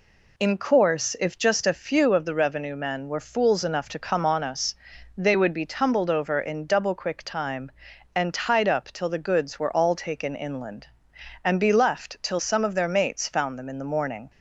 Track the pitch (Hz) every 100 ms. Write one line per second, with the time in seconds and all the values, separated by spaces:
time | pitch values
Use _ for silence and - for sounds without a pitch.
0 | _ _ _ _ 202 196 - 277 185 160
1 | - - 185 - 226 220 196 170 - 285
2 | 277 185 160 156 147 147 147 143 139 135
3 | 139 151 - 240 240 196 180 151 - 160
4 | - 180 160 160 139 135 - - - -
5 | - - 190 196 185 160 151 - 269 226
6 | 175 156 151 147 - 156 151 202 196 185
7 | 180 160 - 165 143 131 135 - - -
8 | - 180 175 - - 233 208 139 - -
9 | 175 165 160 180 143 - 151 160 170 175
10 | - 156 139 143 147 135 120 104 - _
11 | _ - - - 180 185 208 214 247 147
12 | - - - 180 - 220 220 185 175 190
13 | 170 - - 160 139 127 131 135 139 151
14 | 143 110 127 _